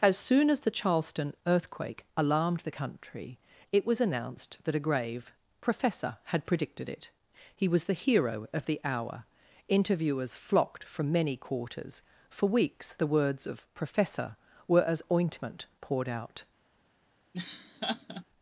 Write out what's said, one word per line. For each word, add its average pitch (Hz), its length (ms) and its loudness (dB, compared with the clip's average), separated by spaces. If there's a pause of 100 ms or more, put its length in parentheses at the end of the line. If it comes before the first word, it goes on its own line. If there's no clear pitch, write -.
As 196 140 6
soon 294 320 4
as 294 120 2
the 214 100 2
Charleston 160 640 0 (100)
earthquake - 600 -2 (120)
alarmed 156 440 2
the 160 100 -6
country, - 680 -10 (340)
it 202 140 4
was 233 160 2
announced 127 640 -2
that 151 100 -2
a 151 60 0
grave 123 520 -2 (300)
"Professor" - 640 0
had - 220 -2
predicted 156 420 -2
it. - 220 -12 (440)
He 190 120 0
was 165 160 4
the 196 100 -2
hero 123 580 2
of 151 140 -4
the 151 180 -2
hour. 117 420 -4 (420)
Interviewers 160 680 2
flocked - 480 0
from 147 280 -2
many 156 260 2
quarters. - 640 -8 (300)
For - 180 0
weeks 190 480 0
the 160 100 2
words 143 380 0
of 120 300 -10
"Professor"., 135 640 -2 (320)
were 175 160 6
as 165 260 -2
ointment 170 560 -2 (140)
poured 127 260 -2
out. 117 380 -8 (2000)